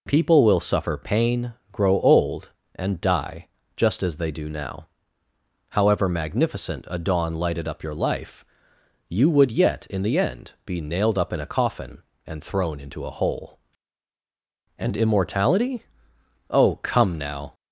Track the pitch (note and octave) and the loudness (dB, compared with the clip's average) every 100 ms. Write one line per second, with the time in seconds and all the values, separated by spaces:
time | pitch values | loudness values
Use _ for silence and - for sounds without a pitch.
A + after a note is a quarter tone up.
0 | - D3 D#3 D#3+ A2+ F2+ - F2+ F2 D2+ | 2 0 6 6 6 4 2 -2 -2 -6
1 | - G#2+ A#2 B2 A#2+ A#2 _ - G2 F#2+ | -2 0 0 0 -4 -10 _ 0 2 4
2 | C3+ C#3 D2 D#2 - _ _ - F#2 F2+ | 6 4 4 -6 -12 _ _ -6 -4 -2
3 | F#2+ F2 - E2 - _ _ - F#2 - | 0 0 -2 -12 -18 _ _ 0 0 2
4 | F2+ D#2 E2 D#2 D#2 D2+ C#2+ - - _ | -2 -2 -4 -4 -8 -6 -8 -10 -18 _
5 | _ _ _ _ _ _ _ - G2+ G#2 | _ _ _ _ _ _ _ 2 4 4
6 | F#2+ E2+ D#2 F#2+ D3+ - - C#2+ - F2 | 2 0 -2 0 -2 -2 -6 -6 -6 -4
7 | E2+ F2 E2 E2 F2 E2+ D#2+ D#2 D#2 D2+ | 0 0 0 -2 -2 -2 -6 -8 -8 -4
8 | C3 D#2 - - _ _ _ _ _ _ | -2 -4 -8 -18 _ _ _ _ _ _
9 | _ F2+ D3+ C#3+ C#3 A#2+ F3 C#2+ - F#2+ | _ 2 4 4 4 4 0 0 -6 -4
10 | G2+ D3+ E3 A#1 - _ - F2 D2+ F2 | 0 0 -2 -6 -16 _ -6 -6 -4 0
11 | A2 G2 F2 E2 D2 - A#2+ - B1 C#2+ | 0 0 -2 -4 -4 -2 -2 -4 -12 -14
12 | _ _ - D#2 - G2 F2 C#2+ C#2 D2+ | _ _ -12 -12 -4 -2 -2 -4 -10 -10
13 | C#2 - F#2 C2+ - _ _ _ _ _ | -10 -2 -2 -2 -12 _ _ _ _ _
14 | _ _ _ _ _ _ _ _ A#2 G2+ | _ _ _ _ _ _ _ _ -4 0
15 | A2+ G#2 F2+ G2 G2+ F#3+ B3 B3+ _ _ | 2 2 2 0 2 2 0 -6 _ _
16 | _ _ _ _ _ C#3 A2+ E2 - B2 | _ _ _ _ _ 4 4 2 0 2
17 | G#2+ D#2+ C#2+ C#2+ D2 _ _ | 2 0 -6 -6 -10 _ _